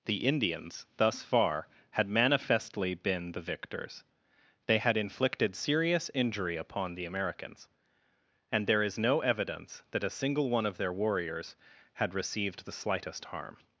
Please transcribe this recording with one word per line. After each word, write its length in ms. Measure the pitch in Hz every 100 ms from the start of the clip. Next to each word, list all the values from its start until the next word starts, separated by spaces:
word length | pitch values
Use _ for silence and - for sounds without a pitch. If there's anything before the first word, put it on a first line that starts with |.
The 200 | - 101
Indians, 600 | 127 151 101 80 82 - - -
thus 240 | 110 -
far, 460 | - 123 95 76 - - _
had 180 | - 101
manifestly 880 | 110 123 143 - 113 - - 92
been 380 | 90 101 92 87
the 80 | 85
victors 640 | 87 80 - - - - _ _ _ _ _ _
They 140 | - 110
had 180 | 123 107
inflicted 580 | 104 - 127 - 107
serious 540 | - - 151 165 170 -
injury 420 | 135 123 104 90 82
upon 380 | 80 101 92
the 100 | 87
Americans; 640 | 87 95 95 - - - - _ _ _ _ _ _ _ _
and 140 | 110
there 160 | 104 107
is 160 | 104 110
no 240 | 113 151
evidence 600 | 127 107 90 82 85 - _
that 120 | 104
a 60 | 98
single 400 | - 135 143 135
one 160 | 120
of 120 | 107 95
their 140 | 95
warriors 640 | 92 107 98 85 82 - - - - -
had 220 | - 104
received 500 | 95 - 110 101 -
the 140 | - -
slightest 460 | 104 95 - -
harm. 340 | - 82 - - _ _